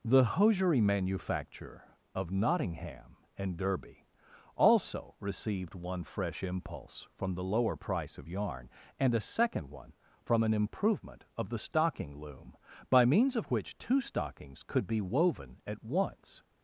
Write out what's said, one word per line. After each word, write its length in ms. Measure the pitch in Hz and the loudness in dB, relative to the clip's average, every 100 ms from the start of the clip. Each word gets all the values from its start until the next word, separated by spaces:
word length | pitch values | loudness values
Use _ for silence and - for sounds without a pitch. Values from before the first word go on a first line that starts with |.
The 200 | 117 131 | 6 6
hosiery 580 | 123 117 214 190 190 139 | 6 4 4 4 4 4
manufacture 1120 | 101 101 95 95 - 82 71 - 71 58 - _ _ | 4 4 2 -2 0 -2 -4 -12 -14 -14 -20 _ _
of 160 | 98 85 | -6 -2
Nottingham 840 | 95 113 175 110 82 85 62 57 - _ - | 0 2 2 -2 -4 -8 -10 -16 -20 _ -6
and 180 | 98 | -4
Derby 520 | 85 95 90 - - _ _ _ - - | -2 0 -2 -4 -20 _ _ _ -20 -18
also 600 | - 175 226 - - - _ | 2 4 4 0 -8 -8 _
received 560 | 101 95 110 98 90 | -6 -4 -2 -2 -4
one 280 | 87 87 90 | -6 -4 -4
fresh 380 | 85 - 90 - | -4 -4 -4 -2
impulse 680 | 92 92 - 76 55 - - | -4 -4 -4 -10 -10 -16 -18
from 200 | _ 95 | _ -4
the 80 | 90 | -2
lower 320 | 95 107 113 | 0 0 0
price 420 | 80 - 92 76 - | -2 -2 -4 -4 -10
of 100 | |
yarn, 440 | 76 92 101 65 - - - _ | -6 -4 -2 -4 -10 -18 -20 _
and 160 | 135 | 2
a 60 | 117 | 2
second 500 | - - 233 101 69 | -2 -2 0 -2 -8
one 240 | 71 60 - _ _ | -12 -14 -20 _ _
from 180 | - 113 | 0 2
an 100 | 110 | 4
improvement 720 | 107 104 - 208 190 - - - | 4 2 2 0 0 -4 -14 -10
of 140 | - 110 | -6 -4
the 80 | 117 | -4
stocking 600 | - 156 160 - 76 71 | -2 0 0 -2 -8 -6
loom, 400 | 76 135 64 - - - - | -10 -10 -14 -20 -20 -20 4
by 140 | 127 | 6
means 320 | 123 170 269 | 8 6 4
of 160 | 240 156 | 0 0
which 260 | 117 - - | -2 -2 -14
two 220 | - 269 | 0 0
stockings 640 | - - 73 - 71 69 | 0 -4 -4 -8 -14 -14
could 240 | - 135 92 | -2 -2 2
be 140 | 110 | -2
woven 600 | 95 120 180 120 65 - | 0 2 2 0 -10 -12
at 180 | - 107 | -10 -8
once. 600 | 110 156 196 - - - _ _ | -4 -2 -2 -6 -16 -18 _ _